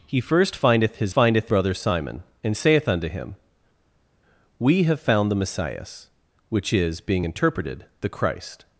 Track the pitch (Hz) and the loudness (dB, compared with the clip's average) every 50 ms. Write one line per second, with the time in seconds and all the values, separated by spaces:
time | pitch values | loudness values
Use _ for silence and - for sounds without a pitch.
0 | _ _ - 131 - - 160 170 190 190 - - - 123 117 113 110 107 - - | _ _ -4 -4 -2 2 2 2 2 0 -2 0 2 4 4 4 2 2 0 -2
1 | 117 95 - 139 120 117 113 110 107 - 110 98 92 98 92 - - 110 90 82 | -4 0 2 2 4 4 4 2 2 2 0 2 2 0 -2 -2 -2 -2 -2 -2
2 | 73 60 57 85 - _ _ _ - 110 107 - - 156 156 147 143 - 95 85 | -4 -6 -10 -12 -16 _ _ _ -4 -4 -4 0 2 4 4 4 2 0 -2 -2
3 | 82 80 82 85 62 60 95 _ _ _ _ _ _ _ _ _ _ _ _ _ | -2 -6 -6 -8 -10 -10 -14 _ _ _ _ _ _ _ _ _ _ _ _ _
4 | _ _ _ _ _ _ _ _ _ _ _ _ 117 131 170 190 175 160 160 139 | _ _ _ _ _ _ _ _ _ _ _ _ 2 2 4 4 2 2 0 0
5 | - - 117 107 104 104 104 98 95 - - - 85 69 57 50 - - - - | 0 2 2 2 2 2 0 0 -2 -4 -4 -6 -6 -6 -6 -10 -12 -14 -18 -20
6 | - _ _ _ _ _ _ _ _ _ 113 104 - - - 98 87 82 80 - | -20 _ _ _ _ _ _ _ _ _ -4 -4 -2 0 0 0 0 0 -4 -6
7 | _ - 98 92 87 82 82 - 170 160 - - 80 69 65 65 - _ _ _ | _ -2 -2 0 -2 -4 -2 0 -2 0 0 -2 -8 -8 -10 -12 -16 _ _ _
8 | - 104 - - 117 85 - 85 - - - _ - _ _ | -8 -8 -4 -2 -4 -4 -4 -6 -12 -18 -20 _ -20 _ _